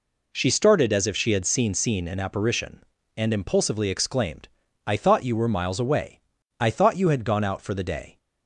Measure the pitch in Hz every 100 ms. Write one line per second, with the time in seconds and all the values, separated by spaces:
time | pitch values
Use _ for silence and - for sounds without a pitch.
0 | _ _ _ - 131 - 214 202 120 101
1 | 101 92 120 101 - - 117 92 123 101
2 | 85 92 95 101 113 - - - _ _
3 | _ - 110 107 92 196 - 107 104 92
4 | - 131 92 67 - _ _ _ - 104
5 | 185 214 127 110 117 98 90 92 123 139
6 | - _ _ _ _ _ 113 - 202 175
7 | 185 139 107 104 101 95 - 98 90 76
8 | - _ _ _